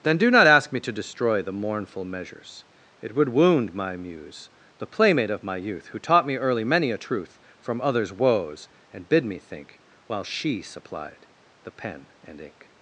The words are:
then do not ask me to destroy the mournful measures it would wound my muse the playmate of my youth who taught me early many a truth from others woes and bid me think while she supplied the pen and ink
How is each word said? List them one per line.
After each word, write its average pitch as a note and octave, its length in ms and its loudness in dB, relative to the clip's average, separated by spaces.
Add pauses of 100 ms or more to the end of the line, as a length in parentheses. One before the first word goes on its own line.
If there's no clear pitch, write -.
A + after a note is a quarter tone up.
then D#3 140 2
do A3+ 140 4
not A#3 160 8
ask D3+ 260 8
me B2+ 80 -2
to B2 120 -6
destroy G#2+ 500 -2
the F#2 100 -6
mournful G2+ 520 -6
measures - 600 -12 (380)
it A2 120 -10
would C#3+ 140 2
wound B2+ 460 4
my F#2+ 220 -4
muse E2 540 -14 (280)
the - 80 -8
playmate D#3+ 440 2
of G2+ 120 -4
my F#2+ 140 -6
youth F#2 320 -8
who A2 120 -10
taught D#3+ 260 2
me C3+ 100 -2
early A#2+ 280 0
many C#3+ 280 0
a G2+ 60 -4
truth - 420 -8 (200)
from A#2+ 220 -6
others A#2 300 0
woes G2 560 0 (240)
and F#2 180 -16
bid D#3 160 4
me F#2+ 140 -6
think - 420 -18 (240)
while G2+ 180 -6
she A#2+ 380 -4
supplied D2+ 640 -14 (380)
the - 80 -14
pen D2+ 360 -12 (160)
and D#2 160 -18
ink - 420 -20